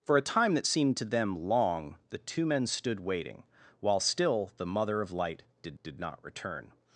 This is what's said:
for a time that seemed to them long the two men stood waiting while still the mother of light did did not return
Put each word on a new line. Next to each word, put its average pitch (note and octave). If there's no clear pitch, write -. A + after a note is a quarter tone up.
for D3
a C#3+
time G#3+
that C#3
seemed C#3
to B2
them G#2+
long E2+
the A#2
two -
men C#3+
stood A2+
waiting F2
while G2+
still A#2+
the F#2
mother G#2
of F#2
light F2
did D2+
did D#2
not E2
return D2